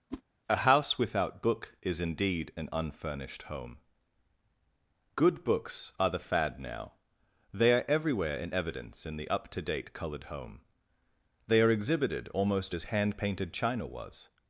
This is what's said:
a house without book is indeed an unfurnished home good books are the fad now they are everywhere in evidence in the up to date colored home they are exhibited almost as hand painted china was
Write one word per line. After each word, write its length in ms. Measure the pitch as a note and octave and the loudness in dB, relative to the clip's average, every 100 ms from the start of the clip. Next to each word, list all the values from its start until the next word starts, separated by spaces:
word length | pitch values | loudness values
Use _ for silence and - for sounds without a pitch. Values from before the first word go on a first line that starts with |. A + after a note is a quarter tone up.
| _ - _ _ - | _ -14 _ _ -2
a 100 | G2+ | 4
house 420 | C3 C#3 - - | 6 6 4 0
without 420 | A2+ G2+ F2+ - | 0 2 -2 2
book 340 | A#2 - - _ | 2 2 -4 _
is 180 | F#2 E2 | -2 0
indeed 520 | E2+ D#2+ G2 F2 C#2+ | -2 2 2 2 -4
an 140 | - D#2 | -8 -4
unfurnished 720 | E2 D#2+ - D#2+ C#2+ C2+ - | -2 -4 -4 -6 -6 -8 -12
home 340 | - D2 A#1+ A#1+ _ _ _ _ _ _ _ _ _ _ _ _ _ | -10 -10 -10 -14 _ _ _ _ _ _ _ _ _ _ _ _ _
good 280 | - E3 D3+ | 4 4 4
books 480 | A#2+ F#2+ - - - - | 0 0 0 -6 -6 0
are 120 | F#2+ | 0
the 80 | E2+ | 0
fad 400 | - F2 D2+ C2 | 0 0 0 -4
now 340 | B1+ A1+ G#1+ _ _ _ _ _ _ | -10 -10 -12 _ _ _ _ _ _
they 220 | G2 A#2 | 4 6
are 100 | B2 - | 6 4
everywhere 500 | D#3 D#3 A2+ D#2+ C#2 | 0 2 0 0 -2
in 160 | E2+ | -2
evidence 540 | F#2 E2 B1+ A1+ A1 | -2 -2 -6 -12 -10
in 100 | E2 | -8
the 140 | D#2 D2+ | -6 -2
up 180 | G2 - | -4 -2
to 100 | - | -6
date 320 | E2 D2+ - | -2 -4 -4
colored 320 | - E2 D2 | -8 -8 -8
home 340 | - D2+ A#1+ G#1+ _ _ _ _ _ _ _ _ - | -8 -10 -10 -14 _ _ _ _ _ _ _ _ 2
they 140 | A2+ | 6
are 100 | A2+ | 6
exhibited 560 | A2 G#2+ D#3+ B2 C#2 A#1 | 4 2 0 0 -2 -4
almost 420 | F#2 G2+ G2 - | 0 2 2 0
as 120 | E2+ | -4
hand 340 | - G#2+ G#2 - | -2 0 0 0
painted 340 | G2+ F#2 F2+ | -4 -2 -4
china 320 | - A#2+ B2 | -2 -2 -2
was 440 | C#2 A#1+ G1+ - - _ | -6 -8 -12 -14 -18 _